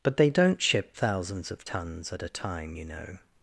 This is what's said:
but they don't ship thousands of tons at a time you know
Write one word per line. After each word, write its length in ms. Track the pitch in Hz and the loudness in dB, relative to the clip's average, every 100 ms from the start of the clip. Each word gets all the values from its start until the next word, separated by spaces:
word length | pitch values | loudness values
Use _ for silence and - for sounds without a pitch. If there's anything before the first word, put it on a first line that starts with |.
but 140 | 139 135 | 0 6
they 120 | 151 | 6
don't 320 | 143 180 185 | 8 4 4
ship 360 | - 107 - | 2 0 -2
thousands 560 | - 117 95 87 98 - | -2 0 0 -2 -6 -6
of 140 | 90 | -10
tons 500 | - 95 85 82 85 | -6 -6 -6 -8 -8
at 100 | 90 | -8
a 60 | 87 | -8
time 480 | - 101 85 80 | -6 -4 -4 -6
you 120 | 82 80 | -10 -10
know 320 | 80 80 92 _ _ | -10 -12 -14 _ _